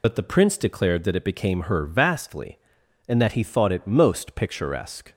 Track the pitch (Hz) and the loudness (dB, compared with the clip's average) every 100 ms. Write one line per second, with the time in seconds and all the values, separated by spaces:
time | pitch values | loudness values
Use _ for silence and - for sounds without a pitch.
0 | 113 - 95 170 196 - 113 - 92 87 | 0 -2 0 4 4 2 -4 0 0 2
1 | 92 90 - - 101 90 82 90 73 90 | 0 -2 -4 -2 -2 -2 0 -2 0 0
2 | 160 156 - 73 - - _ _ _ _ | 0 0 -8 -12 -12 -16 _ _ _ _
3 | - 120 113 123 107 123 104 90 98 123 | -2 2 2 0 -2 2 2 0 0 4
4 | 143 87 - - 104 - 73 67 - - | 4 2 -8 -6 -6 -4 -6 -6 -10 -16
5 | - | -18